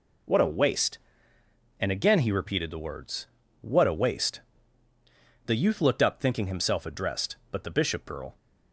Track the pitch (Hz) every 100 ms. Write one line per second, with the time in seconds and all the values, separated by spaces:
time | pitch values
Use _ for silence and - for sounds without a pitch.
0 | _ _ - 190 90 82 135 - - -
1 | _ _ _ _ _ _ _ _ 101 98
2 | 196 208 117 98 - 95 82 82 78 69
3 | - - - _ _ _ 110 147 120 82
4 | 120 - - - _ _ _ _ _ _
5 | _ _ _ _ - 113 190 214 143 -
6 | 117 - 131 123 95 92 - 92 - 71
7 | 92 62 - - _ 98 - 110 156 -
8 | - 71 65 - _ _ _